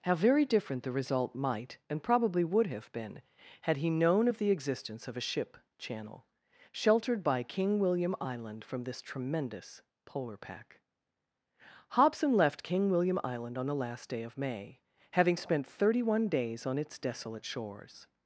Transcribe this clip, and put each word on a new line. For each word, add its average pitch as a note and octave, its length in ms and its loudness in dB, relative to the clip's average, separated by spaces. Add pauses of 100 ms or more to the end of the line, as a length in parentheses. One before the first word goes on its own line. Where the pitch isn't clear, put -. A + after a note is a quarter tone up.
How F3+ 120 4
very B3+ 300 6
different G3 360 0
the C3 100 -6
result C3 440 0
might B2+ 420 -4 (100)
and D#3 140 -4
probably A#3 420 2
would G3+ 240 2
have A2+ 260 -8
been A2 300 -8 (400)
had D#3 160 0
he D#3+ 120 0
known E3+ 380 4
of A#3 120 0
the G3+ 120 2
existence C3 580 -2
of A#2+ 80 -8
a B2 100 -6
ship - 300 -4 (200)
channel, A2 480 -10 (460)
sheltered A3+ 540 2
by B2+ 180 2
King G3 380 0
William F3+ 400 2
Island A#2 420 -8
from B2 220 -6
this B2 160 -8
tremendous C3 800 -6 (240)
"polar A#2+ 320 -8
pack"! - 460 -14 (1080)
Hobson C#4+ 440 4
left E3 280 4
King G3 280 0
William F3+ 340 2
Island A#2+ 320 -6
on B2+ 80 -2
the C#3+ 160 -2
last A#2+ 300 -6
day A#2 120 -4
of A#2 140 -10
May, A#2+ 440 -6 (320)
having F3 260 4
spent D3 280 0
thirty A3+ 360 2
one A3 260 0
days A#2+ 380 -2
on C3 100 0
its D3+ 220 -6
desolate A2+ 480 -6
shores. G#2+ 600 -10 (200)